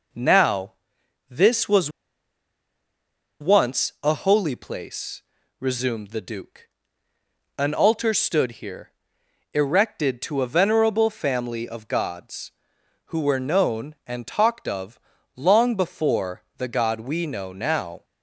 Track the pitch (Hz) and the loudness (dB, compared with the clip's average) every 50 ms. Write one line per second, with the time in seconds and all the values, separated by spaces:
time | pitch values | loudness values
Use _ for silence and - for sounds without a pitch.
0 | _ _ _ 120 123 147 185 196 170 123 104 95 95 104 _ _ _ _ _ _ | _ _ _ -2 2 4 6 6 6 4 2 0 -4 -8 _ _ _ _ _ _
1 | _ _ _ _ _ _ 123 127 180 226 240 - - - 208 196 165 143 - _ | _ _ _ _ _ _ 0 4 4 4 4 2 0 2 2 2 2 0 -8 _
2 | _ _ _ _ _ _ _ _ _ _ _ _ _ _ _ _ _ _ _ _ | _ _ _ _ _ _ _ _ _ _ _ _ _ _ _ _ _ _ _ _
3 | _ _ _ _ _ _ _ _ 143 160 202 196 131 120 135 - - - _ _ | _ _ _ _ _ _ _ _ 2 4 4 4 4 2 -2 -4 -6 -6 _ _
4 | - 151 156 - - 196 202 220 196 156 135 - - - 117 92 87 - - - | 0 0 0 2 2 2 4 4 2 -2 -4 -6 -8 -10 -8 -8 -8 -10 -12 -12
5 | - - - - _ _ _ _ _ _ _ _ 135 131 127 123 127 127 117 110 | -12 -12 -14 -16 _ _ _ _ _ _ _ _ -4 -2 -2 0 -2 -2 -2 -4
6 | 104 98 110 110 95 - 110 98 90 _ _ - - _ _ _ _ _ _ _ | -8 -8 -8 -8 -8 -6 -10 -10 -10 _ _ -20 -20 _ _ _ _ _ _ _
7 | _ _ _ _ _ _ _ _ _ _ _ - 139 147 147 - 170 214 214 214 | _ _ _ _ _ _ _ _ _ _ _ -2 -2 -2 2 4 4 4 4 2
8 | - 226 208 - - - - 156 131 117 117 - 113 101 92 92 90 _ _ _ | -2 -2 -2 -2 -4 0 0 0 0 0 -4 -10 -10 -10 -10 -12 -14 _ _ _
9 | _ _ _ _ _ _ _ _ _ _ _ 147 147 135 151 190 214 - _ - | _ _ _ _ _ _ _ _ _ _ _ -2 -2 2 2 0 0 0 _ -2
10 | 156 139 123 117 - - 151 139 131 123 123 165 190 208 220 226 220 220 196 214 | -2 -2 -2 -4 -10 -6 -2 -2 -2 0 2 0 2 2 2 2 2 2 2 2
11 | 220 220 - - - 143 127 123 120 120 120 117 117 120 117 113 110 _ 131 117 | 0 0 -2 -4 -4 -2 -2 -2 -4 -4 -6 -6 -6 -8 -8 -12 -8 _ -2 -2
12 | 104 90 87 87 - _ - - - - _ _ _ _ _ _ _ _ _ _ | -2 -2 -6 -10 -14 _ -16 -16 -16 -16 _ _ _ _ _ _ _ _ _ _
13 | _ _ - 165 147 143 135 131 127 135 160 196 180 131 113 110 120 151 151 _ | _ _ -4 0 2 2 0 0 0 0 2 2 2 2 0 -4 -6 -10 -14 _
14 | _ - 123 123 117 - - - 214 233 - - _ - 101 95 95 104 - _ | _ -10 -8 -8 -8 -6 0 2 2 2 2 -2 _ -4 -4 -4 -6 -10 -14 _
15 | _ _ _ _ _ _ _ 127 135 175 202 226 240 247 233 185 180 - - - | _ _ _ _ _ _ _ 0 4 4 6 6 4 2 2 0 -2 -2 -2 -2
16 | 160 147 120 107 95 92 92 - _ _ _ _ 127 123 117 127 117 113 113 110 | 0 2 2 2 0 -4 -8 -10 _ _ _ _ -8 -2 0 0 0 0 0 -2
17 | 113 127 156 170 170 156 123 101 95 95 92 95 107 143 160 143 95 85 87 85 | -4 -6 -4 -4 -4 -4 -4 -6 -6 -8 -8 -6 -2 -2 -2 -2 -2 -6 -10 -14
18 | _ _ _ _ | _ _ _ _